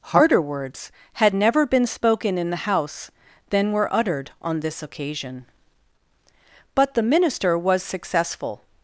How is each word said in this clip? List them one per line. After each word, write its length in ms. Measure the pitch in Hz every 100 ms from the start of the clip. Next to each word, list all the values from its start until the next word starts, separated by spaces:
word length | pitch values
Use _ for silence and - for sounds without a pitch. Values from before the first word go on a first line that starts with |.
Harder 360 | - 165 311 233
words 500 | 147 143 135 - - _ -
had 220 | - 214
never 320 | 196 208 294 285
been 200 | 254 247
spoken 520 | - 226 220 214 185
in 120 | 170
the 140 | 170
House 480 | - 185 147 - - _ _ _ _
than 240 | 202 208
were 180 | 208 214
uttered 400 | 214 220 143 135 _
on 220 | 170 160
this 200 | 156 -
occasion. 640 | 151 - 143 151 127 127 123 _ _ _ _ _ _ _ _ _ _ - _
But 200 | - 269
the 80 | 254
Minister 560 | 220 311 349 - 185 170
was 260 | 180 185
successful. 800 | - 185 - 170 170 - 131 104 _ _